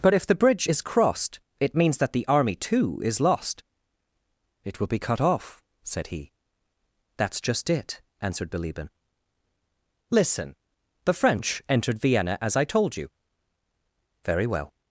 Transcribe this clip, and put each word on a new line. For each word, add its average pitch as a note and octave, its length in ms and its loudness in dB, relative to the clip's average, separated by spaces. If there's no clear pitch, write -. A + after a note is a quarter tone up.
"But F#3+ 140 6
if G#3+ 120 2
the F#3+ 100 4
bridge A#3+ 320 2
is - 160 0
crossed - 580 0
it C#3 160 0
means E3 220 4
that - 160 0
the A#2+ 140 -2
army C3 280 2
too G#3+ 480 -2
is A2 160 -2
lost? - 440 0
It - 160 -10
will G2+ 80 0
be A2+ 120 -2
cut A#2 220 -2
off," - 420 -2
said - 240 -6
he. D2 260 -10
"That's - 240 -2
just - 280 -2
it," D#3+ 320 -4
answered F#2 300 -6
Bilíbin. E2 380 -6
"Listen! A#2 440 2
The F3+ 80 2
French D#3+ 560 0
entered A#2+ 300 2
Vienna G2+ 420 2
as A2+ 160 -2
I D3 80 2
told G#3+ 320 0
you. C#2+ 120 -8
Very F2 200 0
well. E2 280 -4